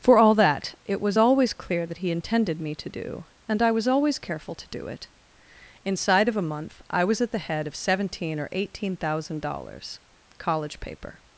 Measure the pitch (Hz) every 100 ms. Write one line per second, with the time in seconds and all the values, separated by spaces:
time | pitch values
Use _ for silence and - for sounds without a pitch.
0 | - 233 220 220 175 143 - - - 196
1 | 208 202 226 269 254 - - 170 170 170
2 | 180 170 - 233 202 160 156 156 - -
3 | - - 170 _ - 214 233 226 226 269
4 | 294 277 - 156 - 170 - - 82 -
5 | - _ _ _ - - - - 196 190
6 | - 190 220 214 165 151 160 - - 180
7 | 185 220 240 208 - 156 151 - - 190
8 | 196 - 165 151 147 190 202 - 196 180
9 | 156 156 156 156 147 143 - - - -
10 | _ _ _ _ - 160 151 - - -
11 | - - _